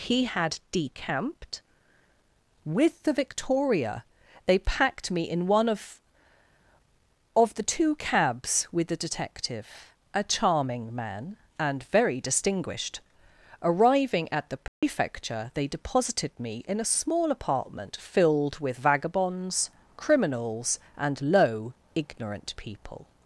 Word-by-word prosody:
"He 250 +1 +2
had 170 -9 -1
decamped?" 185 - -4 1.0
"With 300 - +2
the 310 - +2
victoria. 275 -1 0 0.4
They 185 +1 +7
packed 265 +4 0
me 170 -2 -2
in 170 +2 -1
one 215 +4 +4
of 215 -2 -5 1.4
of 230 0 +6
the 220 - -5
two 310 +5 +2
cabs 125 - +2
with 170 -1 0
the 170 - -3
detective, 165 -2 -5 0.5
a 200 - +2
charming 125 - +1
man 115 - -8 0.2
and 140 -4 -1
very 205 - +4
distinguished. 165 +8 -1 0.6
Arriving 220 - +4
at 150 -1 -2
the 135 - -7
Prefecture, 125 - -4
they 145 -2 -2
deposited 225 - -1
me 115 0 -8
in 195 +4 -2
a 225 - +3
small 330 +1 +2
apartment 275 - -3
filled 150 -7 +2
with 130 -5 -4
vagabonds, 180 +7 +1 0.3
criminals, 120 - +1 0.2
and 140 -1 -2
low, 125 - +3 0.2
ignorant 115 -10 -6
people. - - -15
170 Hz, 115 wpm, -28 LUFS, 135-230 Hz, 1.4 s, They